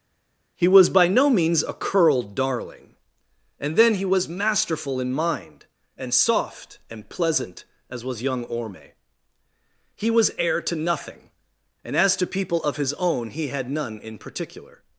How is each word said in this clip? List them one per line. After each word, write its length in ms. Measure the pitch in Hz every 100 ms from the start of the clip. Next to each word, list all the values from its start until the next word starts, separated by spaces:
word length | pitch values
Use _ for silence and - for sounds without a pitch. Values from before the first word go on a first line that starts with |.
| _ _ _ _ _ _
He 100 | 180
was 220 | 190 165
by 180 | 160 175
no 220 | 214 285
means 340 | 220 165 165
a 120 | -
curled 600 | - - 196 165 131 104
darling. 600 | 101 135 123 92 67 69 _ _ _ _ _ _ _
And 160 | 147 165
then 180 | 233
he 100 | 196 190
was 200 | 190 139
masterful 720 | 175 208 208 - 160 143 131
in 140 | 127
mind, 540 | 135 170 135 82 73 - _ _ -
and 160 | 127
soft 680 | - - 226 127 - - - _
and 200 | 110 -
pleasant 560 | - 165 147 107 - - _ _
as 140 | 127
was 180 | 123 113
young 220 | 131 127
Orme. 480 | 120 117 110 87 71 _ _ _ _ _ _ _ _ _ _
He 160 | _ 220
was 200 | 226 208 -
heir 220 | 175 165
to 120 | 165
nothing; 560 | 165 165 160 - 82 - _ _ _ _ _
and 140 | - 147
as 200 | 190 -
to 100 | 185
people 360 | 190 190 170
of 140 | 151 143
his 160 | 135
own 360 | 139 180 139 113
he 180 | 123 143
had 200 | 139 123
none 300 | 151 127 107
in 180 | 110 110
particular. 680 | 135 - 165 90 69 69 _